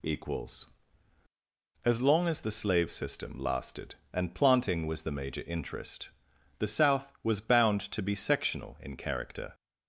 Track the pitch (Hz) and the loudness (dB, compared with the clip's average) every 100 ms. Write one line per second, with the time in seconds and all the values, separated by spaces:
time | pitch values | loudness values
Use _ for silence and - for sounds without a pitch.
0 | - 76 - 67 58 - - _ _ _ | -2 -4 -2 -4 -4 -10 -10 _ _ _
1 | _ _ _ _ _ _ _ _ 120 117 | _ _ _ _ _ _ _ _ 0 4
2 | 131 160 175 156 113 - 104 87 85 - | 4 4 2 0 -2 0 4 4 2 -2
3 | - - - - 65 64 - - 52 - | -4 -6 -8 -4 -2 -2 -4 -8 -12 -16
4 | _ - 90 - 139 127 104 85 80 80 | _ -4 -4 2 4 4 2 0 0 -2
5 | 80 71 69 65 62 85 - 55 53 - | -2 -4 -4 -6 -4 -4 -4 -8 -8 -10
6 | - _ _ _ _ _ 107 - 147 135 | -12 _ _ _ _ _ 0 4 4 4
7 | - _ 113 104 - 120 113 104 - - | -2 _ -2 -2 4 4 6 2 -2 -4
8 | 95 101 - 147 - 67 52 - 71 67 | -2 0 0 0 0 -4 -10 -10 -10 -6
9 | 73 64 57 - 52 - _ _ | -4 -4 -4 -8 -8 -12 _ _